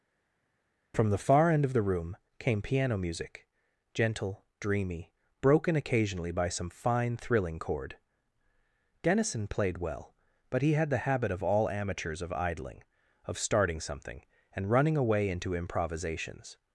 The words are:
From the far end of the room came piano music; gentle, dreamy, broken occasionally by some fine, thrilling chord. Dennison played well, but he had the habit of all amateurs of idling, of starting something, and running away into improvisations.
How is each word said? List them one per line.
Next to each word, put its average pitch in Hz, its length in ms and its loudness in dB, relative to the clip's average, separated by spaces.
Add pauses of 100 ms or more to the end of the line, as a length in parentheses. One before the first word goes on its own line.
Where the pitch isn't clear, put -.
(960)
From 110 140 4
the 101 160 0
far 151 240 6
end 147 160 4
of 131 80 -4
the 117 80 4
room 90 340 -2 (240)
came 107 220 0
piano 131 360 0
music; - 480 -6 (480)
gentle, 110 520 -2 (160)
dreamy, 95 500 -2 (300)
broken 156 340 4
occasionally 95 560 0
by 87 160 0
some 87 220 -4
fine, 120 480 -2
thrilling 87 420 0
chord. 71 380 -6 (1040)
Dennison 170 460 0
played 92 300 0
well, 82 360 -6 (360)
but 127 120 0
he 156 100 4
had 151 180 2
the 127 140 0
habit 127 280 0
of 92 120 -2
all 101 240 4
amateurs 90 540 -4
of 85 100 -6
idling, 76 500 -4 (440)
of 95 120 -6
starting 90 440 2
something, 67 420 -10 (300)
and 98 180 -2
running 147 240 4
away 107 320 2
into 90 260 -2
improvisations. 82 1000 -6 (200)